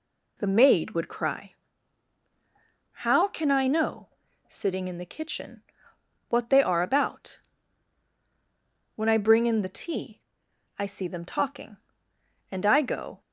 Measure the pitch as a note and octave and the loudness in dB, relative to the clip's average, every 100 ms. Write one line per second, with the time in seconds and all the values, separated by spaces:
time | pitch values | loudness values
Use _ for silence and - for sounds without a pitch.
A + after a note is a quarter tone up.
0 | _ _ _ _ G3 G3 C#4 F#3 D#3+ E3+ | _ _ _ _ 0 4 6 6 0 -4
1 | D#3+ - D#3 - - _ _ _ _ _ | -6 -6 -6 -6 -14 _ _ _ _ _
2 | _ _ _ _ _ _ _ _ _ - | _ _ _ _ _ _ _ _ _ -8
3 | A#3 C4+ - - D4 C#4 C4 D#4 D4+ - | 0 2 2 0 0 2 2 2 0 -4
4 | - _ _ _ _ - G3+ F#3 F#3 F3 | -20 _ _ _ _ -2 0 -2 -4 -6
5 | F3+ - D#4 - A#2 G#3+ _ _ _ _ | -10 -8 -8 -8 -10 -16 _ _ _ _
6 | _ _ _ A#3+ A#3 C4+ F#3 E3+ F3+ C#4 | _ _ _ -2 4 2 4 0 2 0
7 | B3+ - - - _ _ _ _ _ _ | 0 -6 -18 -18 _ _ _ _ _ _
8 | _ _ _ _ _ _ _ _ _ - | _ _ _ _ _ _ _ _ _ -4
9 | A3 A3 G#3 A3 A#3 A3 F#3 - - D#4 | 0 2 4 4 4 0 -2 -6 -6 -6
10 | - - _ _ _ _ _ - G3+ - | -6 -16 _ _ _ _ _ -8 -6 -4
11 | F3+ F3 E3+ - - - - - _ _ | -4 -6 -6 -2 -4 -4 -16 -18 _ _
12 | _ _ _ _ _ F#3 F3+ C4+ B3+ C#3+ | _ _ _ _ _ -2 2 2 0 -4
13 | C2 F#3+ _ | -6 -12 _